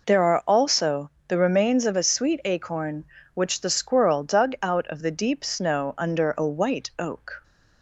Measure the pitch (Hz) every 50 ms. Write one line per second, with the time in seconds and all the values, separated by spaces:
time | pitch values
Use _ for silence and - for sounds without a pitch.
0 | _ - 202 190 175 170 170 - - - 202 226 269 285 - - 170 156 143 143
1 | 147 147 _ _ _ - 185 175 185 180 180 196 208 233 254 254 233 220 190 185
2 | 170 - - - 247 294 330 - - 196 185 165 - - 170 160 156 151 151 151
3 | 156 - - - - _ _ 180 185 180 - - - 180 - - - - 254 262
4 | 233 180 151 143 143 143 196 202 240 262 254 - - 185 180 175 170 - 160 151
5 | 160 165 160 156 208 240 285 - - - - - 190 165 147 143 139 139 - -
6 | 170 170 165 160 160 151 - - 156 151 147 151 196 254 262 139 - - _ -
7 | 175 156 107 - _ - - - _ _ _ _ _ _ _ _